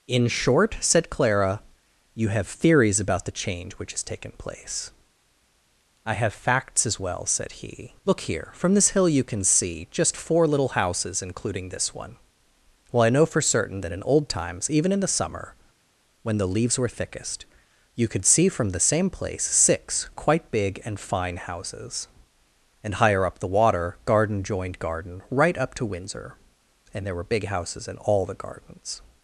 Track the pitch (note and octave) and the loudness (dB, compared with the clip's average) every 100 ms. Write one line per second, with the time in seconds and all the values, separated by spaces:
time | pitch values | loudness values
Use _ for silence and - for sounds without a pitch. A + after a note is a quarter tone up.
0 | - B2+ A#2 - - C3+ G#3+ - - E3+ | 0 2 2 2 4 4 2 0 2 2
1 | - - B2 G2+ F#2+ G2+ - _ _ _ | 2 0 2 4 2 -2 -8 _ _ _
2 | _ A2+ A2 G#2 G2 - E3 D#3 A2 G2 | _ -4 0 0 -2 2 6 6 6 2
3 | G2+ F2+ - - - F2 F2+ - G2 - | 0 -2 -2 -6 -6 -6 -10 -12 -8 -8
4 | - - - - - - - - - _ | -8 -10 -12 -12 -12 -12 -10 -10 -10 _
5 | _ _ _ _ _ _ _ _ _ _ | _ _ _ _ _ _ _ _ _ _
6 | A2 G2+ A2 - - B2+ - - A#2 - | -6 -2 -2 0 0 0 0 -2 -2 -2
7 | F#2+ F2 - - - - G#2 - - - | -4 -4 -4 -4 -4 -12 -14 -14 -18 -6
8 | - - - D#2+ - - F3 G3+ - G3 | -2 0 -2 -6 -6 -2 4 4 4 4
9 | F3+ C#3 - G#2+ F#2+ - F#2 E2 - - | 4 4 2 0 2 2 0 -6 -6 0
10 | D#3+ - - E3 E3 C#3+ C3 A#2+ F#2 F2+ | 0 -2 0 4 4 4 2 2 0 0
11 | F#2+ F2 F#2 - A2 F#2+ F#2 - - - | -4 -6 -8 -8 -6 -6 -8 -6 -6 -6
12 | A2 A#2+ _ _ _ _ _ _ _ A#2+ | -14 -16 _ _ _ _ _ _ _ 4
13 | A2+ C3+ D#3+ D#3 - A#2+ G2+ F#2+ E2+ F2 | 4 6 4 2 2 0 0 -6 -6 -6
14 | - D3 D3+ - E2+ F2+ - D3+ F3+ G3 | 2 2 2 -6 -6 -6 0 2 2 0
15 | F#3+ - D#2+ E2+ - - _ _ _ _ | 0 -2 -2 -6 -14 -20 _ _ _ _
16 | _ _ A2+ G#2+ F#2 G2+ A#2+ B2+ B2 - | _ _ -2 0 0 2 0 0 -2 -4
17 | F2 - - - - _ _ _ _ - | -8 -8 -12 -12 -16 _ _ _ _ -2
18 | A2+ G#2+ - - F#3 - G#2+ F2 - D3+ | -2 2 2 4 4 2 -2 0 0 2
19 | F#3+ - F2 - - - - D3+ - - | 0 -4 -8 -6 -2 2 4 2 -2 -6
20 | - - - E3 - A2+ G2 F#2+ - G2+ | -6 -4 0 0 0 0 0 -4 -8 -8
21 | - F#2+ F2+ F2 - F2 F#2+ - A2+ - | -4 -2 -2 -6 -10 -10 -10 -12 -10 -10
22 | - - _ _ _ _ _ _ G#2+ G2+ | -12 -20 _ _ _ _ _ _ -8 2
23 | A2 G2 F2+ - F#2+ G2 A2+ F2+ E2+ - | 4 4 2 -2 0 4 4 4 -2 -4
24 | - G#2+ G#2+ G#2 F#2+ G2 F#2 F#2 E2 E2 | 2 2 2 -2 -2 -4 -4 -6 -6 -6
25 | F#2 F#2 - C3 C#3 C3 C3 - A#2+ F2+ | -8 -14 -4 2 2 0 -6 -4 -6 -6
26 | F#2+ - C3 - _ _ _ _ _ G#2+ | -10 -12 -14 -18 _ _ _ _ _ -8
27 | G2 F2 G2 A2+ G2+ F#2+ E2 - - G2 | -6 -6 -2 -2 -2 -4 -6 -10 -12 -6
28 | - G2+ F#2 - - - - - - - | 0 2 0 -6 -12 -14 -18 -16 -14 -14
29 | - _ | -16 _